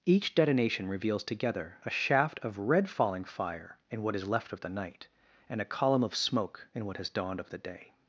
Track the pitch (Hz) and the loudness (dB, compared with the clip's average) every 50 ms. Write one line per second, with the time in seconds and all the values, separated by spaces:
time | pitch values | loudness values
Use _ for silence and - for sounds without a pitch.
0 | _ 175 180 202 - - - 175 156 147 139 127 117 110 - - 98 92 98 95 | _ 6 4 4 4 2 4 4 6 6 6 4 4 2 0 -2 -4 -4 -4 0
1 | 104 110 104 101 - - 117 107 - 120 113 95 80 - - - - 113 - - | 0 0 0 0 -2 -4 -4 -2 0 -2 0 -2 -6 -8 -12 -10 -8 -6 -4 -2
2 | - - 143 131 147 156 - - - 117 101 98 101 113 151 185 202 190 - - | 0 4 4 4 4 2 -2 -6 -8 -6 -4 -2 2 4 4 4 4 2 2 2
3 | 120 104 95 92 92 - - - 98 87 85 82 85 87 - _ _ _ - 110 | 2 2 2 -4 -8 -8 -6 -4 -4 -4 -4 -8 -10 -14 -18 _ _ _ -6 -2
4 | 104 110 104 98 95 98 110 117 - - 104 - - - 95 101 95 85 - _ | -2 0 -2 0 0 0 0 0 0 -4 -10 -8 -8 -6 -4 -4 -6 -6 -10 _
5 | - _ _ _ _ _ _ _ _ _ 123 110 104 - - - 139 135 135 131 | -20 _ _ _ _ _ _ _ _ _ -4 -4 -4 -4 -2 2 4 4 6 4
6 | 123 104 - - - - 131 117 101 90 - - - _ _ 120 107 98 92 - | 4 2 0 -2 -2 0 0 0 -2 -2 -8 -16 -20 _ _ -8 -6 -6 -6 -8
7 | 92 - _ 107 92 92 92 90 87 - - 90 - 90 90 - - - _ _ | -8 -4 _ -4 -4 -4 -6 -8 -8 -10 -12 -10 -10 -12 -12 -12 -18 -20 _ _
8 | _ | _